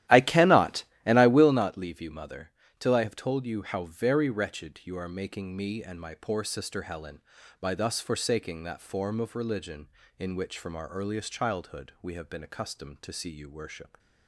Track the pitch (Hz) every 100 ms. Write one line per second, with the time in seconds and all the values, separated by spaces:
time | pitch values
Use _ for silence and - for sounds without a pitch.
0 | - 123 135 165 180 143 82 - - _
1 | - 120 123 131 156 131 98 98 90 82
2 | 82 78 73 67 78 _ _ _ 131 123
3 | 107 - 131 135 123 110 95 98 87 82
4 | 117 143 143 104 98 - 80 - - 90
5 | 87 92 98 - 95 95 101 110 95 87
6 | 82 80 - 107 107 - - 101 90 80
7 | 78 73 _ - - _ 95 90 113 -
8 | - 113 - 113 - 82 85 - - 98
9 | 98 110 113 120 117 101 85 76 76 _
10 | - _ 95 92 92 - 90 82 80 95
11 | 101 107 - - 120 95 - 69 67 _
12 | 90 85 78 - 76 - 110 - 69 71
13 | - - 90 76 71 76 78 - - -
14 | _ _